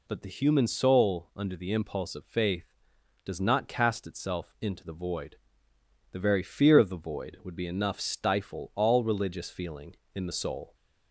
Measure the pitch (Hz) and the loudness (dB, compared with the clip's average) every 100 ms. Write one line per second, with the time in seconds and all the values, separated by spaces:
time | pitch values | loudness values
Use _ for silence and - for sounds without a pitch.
0 | _ 104 98 - 139 151 120 - 131 131 | _ -6 -6 0 2 4 2 2 4 6
1 | 107 90 - - 101 87 90 110 104 98 | 4 0 -8 -8 -6 -4 -2 -2 -2 -4
2 | 90 76 _ 113 107 90 - _ _ _ | -6 -10 _ 0 0 0 -8 _ _ _
3 | _ _ - 85 95 131 - - 120 - | _ _ -8 -2 2 0 -2 0 0 0
4 | 85 - 95 90 - _ 107 90 85 80 | -12 -10 -4 -4 -6 _ -6 -6 -10 -6
5 | 90 85 73 - _ _ _ _ _ _ | -4 -4 -6 -16 _ _ _ _ _ _
6 | _ 95 104 98 92 - 143 151 98 90 | _ -2 2 2 -2 4 8 8 6 -2
7 | 80 71 67 82 92 85 87 90 104 - | -6 -6 -8 -12 -12 -6 -4 0 -2 -2
8 | - - 104 98 - 78 71 - 107 123 | -8 -2 0 0 -2 -10 -8 0 2 4
9 | 113 101 98 87 - - 87 73 78 - | 2 0 -2 -4 -10 -8 -8 -8 -14 -18
10 | _ 98 90 - 85 69 - _ _ _ | _ -6 -6 -4 -6 -6 -10 _ _ _
11 | _ | _